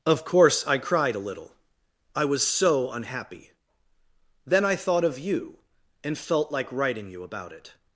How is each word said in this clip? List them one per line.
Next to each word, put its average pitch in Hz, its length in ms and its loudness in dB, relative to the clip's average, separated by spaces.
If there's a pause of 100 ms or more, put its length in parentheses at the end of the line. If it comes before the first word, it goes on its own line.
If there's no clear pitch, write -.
Of 160 200 2
course 175 400 6
I 139 140 2
cried 135 360 0
a 101 100 -6
little. 85 260 -10 (640)
I 151 100 0
was 139 200 0
so 139 460 2
unhappy. 117 600 -10 (960)
Then 190 180 4
I 196 100 0
thought 175 280 0
of 143 160 -2
you 160 400 -6 (440)
and 147 140 -4
felt 151 340 -2
like 135 200 -4
writing 123 400 -4
you 90 120 -12
about 87 280 -12
it. - 220 -20 (220)